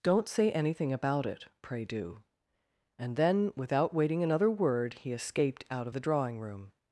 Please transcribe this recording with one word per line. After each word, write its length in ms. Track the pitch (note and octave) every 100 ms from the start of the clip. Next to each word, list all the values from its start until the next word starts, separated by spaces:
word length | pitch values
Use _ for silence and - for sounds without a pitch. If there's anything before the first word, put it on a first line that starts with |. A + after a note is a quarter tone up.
"Don't 240 | F3+ G3 G#3
say 240 | - G#3+
anything 400 | D#3+ D3+ E3 D3+
about 340 | C3 C#3 C#3+
it; 200 | B2 - - _
pray 240 | - A#2+
do." 380 | A2 A2 F2 G#2+ _ _ _ _ _ _ _ -
And 200 | B2 A#2+
then, 360 | D#3+ G3+ G3+ -
without 360 | B2+ C#3 E3
waiting 300 | E3 D3+ D#3+
another 280 | E3 D#3+ G#3+
word, 440 | G#3 E3 A#2+ A#2+
he 180 | - C3
escaped 520 | A#2+ - - C#3+ C3 -
out 160 | B2+ A#2+
of 80 |
the 60 | B2
drawing 400 | D#3 D3+ B2+ A2+
room. 340 | A2 G2+ G2 _ _